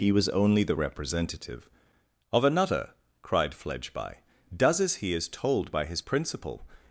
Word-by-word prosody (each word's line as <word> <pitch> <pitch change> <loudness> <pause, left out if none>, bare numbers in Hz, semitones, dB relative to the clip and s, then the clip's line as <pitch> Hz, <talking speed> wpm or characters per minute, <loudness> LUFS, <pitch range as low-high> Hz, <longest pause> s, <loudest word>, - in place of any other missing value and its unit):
'He 100 0 +4
was 100 -1 +4
only 105 +2 +4
the - - 0
representative 85 -7 -4 0.6
of 120 +4 +4
another!' 180 +7 +2 0.3
cried - - +1
Fledgeby. - - -8 0.4
'Does 165 - +5
as 190 -2 +2
he 95 -3 -1
is 85 0 -1
told - - -1
by 75 -1 0
his 85 +2 -4
principal! 135 - -4
100 Hz, 150 wpm, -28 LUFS, 85-140 Hz, 0.6 s, Does